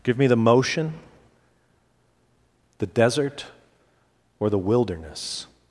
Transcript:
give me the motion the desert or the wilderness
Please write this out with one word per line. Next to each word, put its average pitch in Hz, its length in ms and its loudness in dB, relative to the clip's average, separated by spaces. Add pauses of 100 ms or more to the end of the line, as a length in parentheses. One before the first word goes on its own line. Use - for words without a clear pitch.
give 120 140 -2
me 139 100 2
the 123 80 4
motion 127 580 2 (1900)
the 104 80 -2
desert 127 580 0 (920)
or 107 100 0
the 104 80 0
wilderness 95 880 -4 (240)